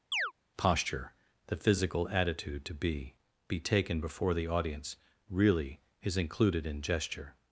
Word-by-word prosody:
Posture - - +2 0.4
The - - -2
physical 95 -4 +3
attitude 85 -6 0
to - - -6
be 75 -4 -3 0.3
be 95 - -1
taken 90 -2 +2
before 85 +3 -1
the 85 0 -1
audience 85 -3 -2 0.3
really 85 -7 +3 0.2
is 95 -2 -1
included 85 -1 +2
in 75 -1 -5
gesture. 80 -2 -2
85 Hz, 130 wpm, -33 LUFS, 75-95 Hz, 0.4 s, physical